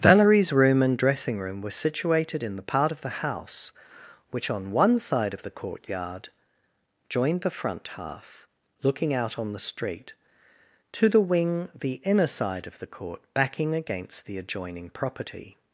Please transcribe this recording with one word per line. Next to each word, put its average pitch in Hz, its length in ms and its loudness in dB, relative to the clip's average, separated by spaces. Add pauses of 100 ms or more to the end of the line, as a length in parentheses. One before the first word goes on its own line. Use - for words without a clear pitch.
Valerie's 208 500 8
room 135 300 6
and 131 160 2
dressing 131 400 0
room 98 240 -6
were 104 160 -8
situated 160 640 -2
in 107 140 -6
the 98 80 -8
part 147 280 0
of 156 120 -8
the - 180 -8
house 104 540 -8 (580)
which, 127 180 -6
on 98 220 -4
one 202 260 4
side 110 360 0
of - 80 -12
the 98 80 -10
courtyard, 90 800 -8 (800)
joined 156 320 0
the 180 80 -2
front - 480 -6
half, - 500 -12 (340)
looking 139 320 2
out 120 240 -2
on 110 140 -4
the 101 160 -8
street, - 460 -8 (800)
to 220 160 4
the 220 100 6
wing 175 480 2 (100)
the 131 280 -4
inner 196 220 4
side 95 380 -4
of - 140 -16
the - 80 -10
court - 340 -10 (120)
backing 151 420 0
against 98 500 -8
the 98 120 -8
adjoining 90 520 -8
property. - 680 -8 (140)